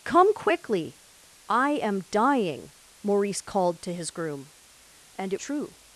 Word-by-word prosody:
Come 365 +5 +7
quickly! 330 - -1 0.5
I 260 +5 +4
am 205 -9 -1
dying,' 210 - +2 0.3
Maurice 200 -2 +1
called 175 -4 0
to 180 - -5
his 170 -2 -6
groom, 150 -4 -8 0.6
and 190 +1 -6
it 195 - -3
true. 285 +7 -6
200 Hz, 130 wpm, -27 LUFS, 175-265 Hz, 0.6 s, Come